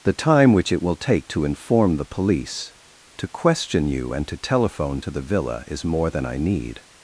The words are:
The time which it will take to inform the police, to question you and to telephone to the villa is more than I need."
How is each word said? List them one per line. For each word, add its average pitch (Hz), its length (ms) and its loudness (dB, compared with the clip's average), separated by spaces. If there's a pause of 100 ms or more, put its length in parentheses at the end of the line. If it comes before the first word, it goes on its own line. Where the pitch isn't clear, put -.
The 95 100 4
time 139 400 6
which 92 180 4
it 85 100 0
will 85 140 0
take 87 340 0
to 80 160 -2
inform 85 540 2
the 71 80 -4
police, - 680 -2 (440)
to - 100 -8
question 98 640 0
you 65 240 -4
and 73 160 -4
to - 80 -8
telephone 80 680 -2
to - 100 -8
the 71 100 -6
villa 65 460 -4
is 76 180 -8
more 82 240 0
than 69 160 -4
I 62 120 -6
need." 71 440 -2 (220)